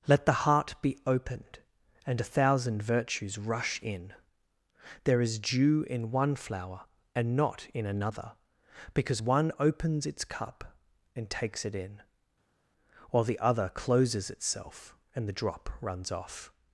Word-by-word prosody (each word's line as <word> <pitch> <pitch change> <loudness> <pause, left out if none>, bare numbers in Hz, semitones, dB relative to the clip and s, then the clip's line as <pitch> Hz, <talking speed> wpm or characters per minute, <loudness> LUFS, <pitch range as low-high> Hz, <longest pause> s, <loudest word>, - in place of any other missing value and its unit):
Let 145 0 +7
the - - +4
heart 150 0 +5
be 135 -2 0
opened 130 -1 -2 0.5
and 125 -1 0
a 120 - -3
thousand 135 -6 +3
virtues 110 -3 -1
rush 115 +2 -2
in. 95 -4 -7 0.9
There 120 -1 +5
is 110 -2 +1
dew 135 +8 +4
in 115 -3 -4
one 135 +3 +2
flower 95 -7 -9 0.3
and 120 0 +1
not 150 +1 +1
in 115 - -3
another, 100 +2 -4 0.6
because 120 -5 +1
one 135 +8 +3
opens 155 +1 +2
its - - -3
cup - - -10 0.4
and 110 -3 -7
takes 110 -3 -3
it 105 - -5
in, 100 +2 -9 1.1
while 120 -1 +5
the 120 -1 -2
other 115 -6 +3
closes 120 -1 +2
itself - - -5 0.2
and 115 -5 -4
the 100 - -5
drop - - -4
runs 90 0 -5
off. - - -8
120 Hz, 145 wpm, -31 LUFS, 105-130 Hz, 1.1 s, Let